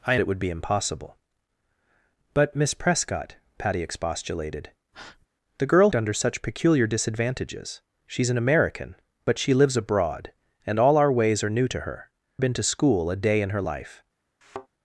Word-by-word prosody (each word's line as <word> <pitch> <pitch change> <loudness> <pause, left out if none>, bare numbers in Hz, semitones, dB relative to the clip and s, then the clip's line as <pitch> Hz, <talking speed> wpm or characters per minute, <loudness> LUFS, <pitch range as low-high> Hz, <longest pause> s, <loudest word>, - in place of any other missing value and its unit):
I - - +2
it - - 0
would 95 -1 -2
be 95 -2 -3
impossible." 95 +5 -4 1.2
"But, 145 0 +2
Miss 150 -1 +1
Prescott," 175 -3 -1 0.2
Patty - - -2
expostulated, 75 -2 -7 0.9
"the 135 - -1
girl 185 +9 +7
under 110 -2 0
such 120 +3 -1
peculiar 130 +2 +2
disadvantages. 115 +3 -4 0.2
She's 125 -1 -2
an 125 - 0
American, 135 +8 +1 0.3
but - - +1
she 135 - +2
lives 135 -1 +5
abroad, 105 -3 -2 0.3
and 105 +2 -1
all 145 +5 +6
our 145 -1 +5
ways 110 -4 +2
are 105 - -1
new 125 +4 +1
to - - -6
her. - - -11 0.3
Been 130 -1 -1
to 110 - -3
school 105 - +2
a 90 - -3
day 105 +1 +1
in 100 - -3
her 100 -1 -3
life. 95 - -8
115 Hz, 160 wpm, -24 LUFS, 105-140 Hz, 1.2 s, girl